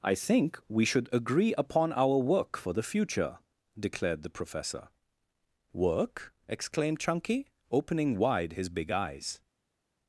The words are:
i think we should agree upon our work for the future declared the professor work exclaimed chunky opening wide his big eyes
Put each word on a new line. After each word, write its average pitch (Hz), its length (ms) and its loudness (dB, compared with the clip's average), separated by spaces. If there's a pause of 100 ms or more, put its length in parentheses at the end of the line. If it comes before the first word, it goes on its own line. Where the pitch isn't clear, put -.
i 98 120 4
think - 520 2
we 110 160 2
should 120 300 2
agree 127 460 2
upon 160 340 2
our 135 240 4
work 139 400 2
for 90 160 -4
the 110 100 0
future 104 540 -2 (420)
declared 87 440 -2
the 80 80 -8
professor - 560 -8 (880)
work 92 600 0 (140)
exclaimed 156 520 -2
chunky 220 460 -2 (240)
opening 147 480 0
wide 92 360 0
his 92 180 -6
big 85 220 -4
eyes 85 500 -6 (680)